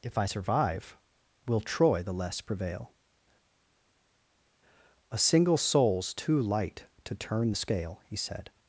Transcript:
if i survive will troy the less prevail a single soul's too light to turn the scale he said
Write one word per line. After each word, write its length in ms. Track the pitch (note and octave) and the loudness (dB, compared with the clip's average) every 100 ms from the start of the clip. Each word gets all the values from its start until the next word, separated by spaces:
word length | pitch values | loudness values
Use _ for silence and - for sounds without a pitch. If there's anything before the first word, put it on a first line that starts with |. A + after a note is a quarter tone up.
if 140 | - - | -2 0
i 80 | |
survive 720 | G2 G#2 F#2+ B2+ A2+ E2 - - _ _ _ _ - | 0 -2 0 2 2 -2 -10 -20 _ _ _ _ -2
will 140 | A2+ | -2
troy 420 | - - E3 F2+ | -2 2 4 4
the 100 | F2 | -2
less 280 | F#2 F2+ - | -4 -4 -6
prevail 500 | - G2 F#2 F2 A#2 _ _ _ _ _ _ _ _ _ _ _ _ _ _ _ _ _ _ _ _ _ _ | -8 -4 -4 -6 -12 _ _ _ _ _ _ _ _ _ _ _ _ _ _ _ _ _ _ _ _ _ _
a 80 | A#2+ | -2
single 380 | - E3 F3 D#3+ | 4 4 6 4
soul's 560 | - D3 A#2+ F#2 - | 4 4 4 2 -4
too 280 | - - D3+ | -6 0 2
light 440 | G#2+ G#2+ F#2+ - - _ | 2 0 -2 -8 -20 _
to 100 | - | -10
turn 360 | A#2 - A2+ A#2 | -10 -4 0 0
the 60 | G2+ | -2
scale 440 | - G2+ E2 - _ | -2 -2 -2 -10 _
he 100 | G#2+ | -10
said 340 | - - - _ | -8 -10 -12 _